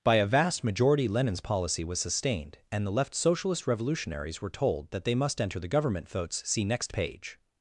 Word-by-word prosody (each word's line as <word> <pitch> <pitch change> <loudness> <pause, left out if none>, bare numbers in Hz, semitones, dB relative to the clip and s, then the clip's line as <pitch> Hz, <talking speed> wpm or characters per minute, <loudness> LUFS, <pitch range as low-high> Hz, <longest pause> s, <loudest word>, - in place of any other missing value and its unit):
By 115 -2 +7
a 105 -2 +6
vast 150 - +3
majority 125 +4 +4
Lenin's 115 -3 0
policy 90 -6 -1
was 90 +2 -3
sustained, 75 -1 -1 0.2
and 105 0 -1
the - - -3
Left 135 +7 0
Socialist 170 -1 +1
Revolutionaries 115 - -2
were - - -5
told 75 - -1
that 95 -2 -6
they 120 - +2
must 140 +3 +1
enter 95 -1 -3
the 90 - -8
government.... 110 - 0
votes - - -4
See 110 - +2
next 120 +5 -2
page. - - -5
115 Hz, 195 wpm, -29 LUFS, 95-140 Hz, 0.2 s, By